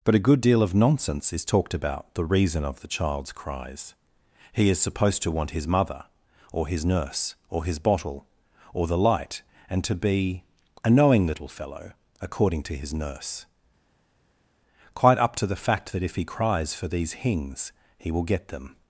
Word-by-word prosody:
But 110 - +5
a 105 - +4
good 140 0 +7
deal 120 -2 +6
of 95 -4 -1
nonsense 105 - +3
is - - -4
talked - - +1
about - - -6
the 85 - -2
reason 90 -4 +2
of 70 -3 -8
the - - -14
child's 70 -2 -3
cries: 65 -1 -10 0.6
he 105 - +3
is 95 -4 +3
supposed 100 -2 +2
to 85 - 0
want 80 -2 -3
his 80 -1 -5
mother, 95 +3 0 0.5
or 80 -1 -3
his 85 -2 -3
nurse, 85 -6 -1 0.2
or 85 0 -4
his 90 -3 -3
bottle, 70 -2 -1 0.5
or 85 -1 -1
the 85 0 0
light, 115 +5 +1 0.3
and 95 0 -2
to - - 0
be 95 -1 -1 0.4
'a 115 - +1
knowing 125 -6 +7
little 75 - -6
fellow,' - - -12 0.3
according 85 -8 -1
to - - -7
his 75 +3 -8
nurse, 75 -3 -7 1.5
quite 125 0 +7
up 120 0 +1
to 105 - 0
the 100 -3 -5
fact - - -1
that 95 -1 -3
if 90 -1 -4
he 90 - -5
cries 105 -9 0
for - - -6
these 85 +1 -4
hings 70 - -3 0.3
he 80 - -7
will 85 +1 -1
get - - -2
them. 65 +1 -13
90 Hz, 185 wpm, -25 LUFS, 75-105 Hz, 1.5 s, good